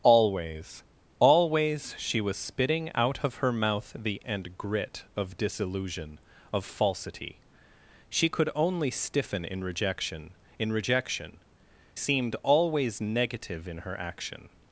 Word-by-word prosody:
Always, 95 -9 +5 0.4
always 155 -3 +6
she 115 - 0
was 100 -2 -1
spitting 160 +9 0
out 120 +5 +2
of 140 -3 0
her 130 -2 +2
mouth 110 -2 -1
the 110 -3 -3
and 95 -5 -5
grit 105 +1 -4
of 100 -2 -4
disillusion, 95 -7 -4 0.3
of - - 0
falsity. - - -3 0.7
She 165 - +4
could 160 -1 +1
only 160 -1 +2
stiffen 120 -8 -2
in 95 +2 -6
rejection, 90 -2 -3 0.2
in 110 0 -1
rejection. 125 +4 0 0.6
Seemed 130 -5 +1
always 145 - +4
negative 110 -6 -2
in 85 -2 -8
her 90 +3 -7
action. 85 0 -8
110 Hz, 120 wpm, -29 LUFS, 95-135 Hz, 0.7 s, always